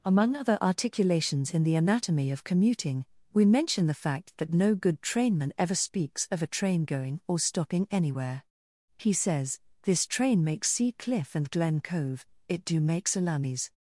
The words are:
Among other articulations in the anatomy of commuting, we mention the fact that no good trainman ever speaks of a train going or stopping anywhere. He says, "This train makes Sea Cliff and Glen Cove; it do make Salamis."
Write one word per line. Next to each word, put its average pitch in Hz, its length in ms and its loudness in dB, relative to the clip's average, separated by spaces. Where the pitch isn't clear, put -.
Among 208 320 4
other 247 280 0
articulations 175 880 0
in 165 100 2
the 160 120 2
anatomy 165 560 2
of 139 120 -8
commuting, 180 600 0
we 208 120 4
mention 226 400 4
the 156 80 2
fact 143 440 -4
that 156 140 -4
no 190 220 2
good 185 300 0
trainman 202 560 0
ever 185 160 0
speaks - 560 -4
of 170 100 -2
a 160 60 -2
train 180 380 0
going 135 420 -6
or 175 100 -2
stopping 175 540 -2
anywhere. 135 520 -2
He 208 160 0
says, 143 460 -2
"This 185 240 0
train 247 360 2
makes 156 280 -2
Sea 240 220 0
Cliff 233 420 -4
and 147 160 -2
Glen 160 320 0
Cove; 139 440 -4
it 175 160 -4
do 165 160 0
make 165 300 0
Salamis." 143 640 -2